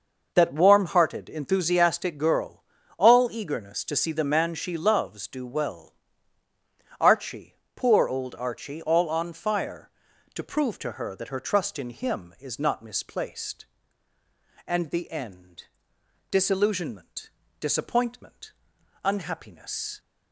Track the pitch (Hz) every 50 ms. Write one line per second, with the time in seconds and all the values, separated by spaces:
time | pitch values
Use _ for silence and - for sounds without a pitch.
0 | _ _ _ _ _ _ _ 180 170 170 139 151 175 196 202 202 196 151 - 185
1 | 165 - - 107 92 104 123 156 139 - 190 190 170 156 175 175 175 170 160 -
2 | - 180 156 143 147 160 156 123 98 82 - _ _ _ _ _ _ _ - -
3 | 180 226 240 247 254 214 175 226 208 147 143 117 98 98 101 - - - 151 139
4 | - 165 151 147 147 143 147 160 165 170 170 151 - 185 175 160 160 208 220 170
5 | 107 90 104 104 - - - 131 127 123 123 151 151 117 90 82 78 - _ _
6 | _ _ _ _ _ _ _ _ _ _ _ _ _ _ _ _ _ _ - -
7 | 160 175 220 220 - - - 110 87 - _ _ _ _ _ - - 247 220 190
8 | 147 110 131 131 127 127 - - 123 127 113 - - - 143 160 - 160 165 170
9 | 180 156 160 160 170 170 165 - - 208 214 196 143 - 90 82 - _ _ _
10 | _ _ _ _ _ _ _ - - - - - 294 247 - - - 123 104 -
11 | 123 104 95 - 117 - 135 131 - - - 202 180 - - - 127 123 113 -
12 | 247 262 196 110 87 85 - _ 131 135 117 - 147 151 117 - 113 110 98 -
13 | - - - 185 151 - - - - - - _ - _ _ _ _ _ _ _
14 | _ _ _ _ _ _ _ _ _ _ _ - - - 175 175 170 151 - 175
15 | 175 - 165 151 127 104 92 90 90 90 87 - - _ _ _ _ _ _ _
16 | _ _ _ _ _ _ - 190 185 - 196 190 202 214 202 160 175 139 110 90
17 | - _ _ - - - _ _ _ _ _ _ - 147 - - - - - 240
18 | 247 233 240 _ - - _ _ - - _ _ _ _ _ _ _ _ _ _
19 | - 190 202 202 151 160 170 - - 110 87 - - - - - - - - -
20 | _ _ _ _ _ _